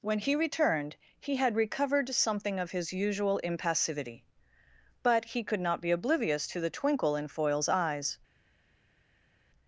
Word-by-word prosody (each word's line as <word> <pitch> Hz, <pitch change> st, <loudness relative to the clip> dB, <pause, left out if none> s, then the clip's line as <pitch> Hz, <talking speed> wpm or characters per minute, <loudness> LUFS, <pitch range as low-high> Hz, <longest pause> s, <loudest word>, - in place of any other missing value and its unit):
When 215 Hz, +1 st, 0 dB
he 280 Hz, +8 st, +1 dB
returned 290 Hz, -, +1 dB, 0.2 s
he 285 Hz, -, -3 dB
had 255 Hz, -4 st, +2 dB
recovered 265 Hz, +4 st, +1 dB
something 205 Hz, -4 st, +1 dB
of 180 Hz, -1 st, -4 dB
his 175 Hz, -3 st, -3 dB
usual 200 Hz, +1 st, 0 dB
impassivity. 160 Hz, -7 st, -1 dB, 0.8 s
But 235 Hz, -2 st, +4 dB
he 240 Hz, -, -4 dB
could 210 Hz, -1 st, -2 dB
not 170 Hz, -1 st, 0 dB
be 170 Hz, 0 st, -1 dB
oblivious 175 Hz, -, +1 dB
to 180 Hz, -, -5 dB
the 165 Hz, -1 st, -2 dB
twinkle 280 Hz, -, +1 dB
in 150 Hz, 0 st, -4 dB
Foyle's 150 Hz, 0 st, 0 dB
eyes. 150 Hz, -6 st, 0 dB
190 Hz, 145 wpm, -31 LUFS, 160-240 Hz, 0.8 s, But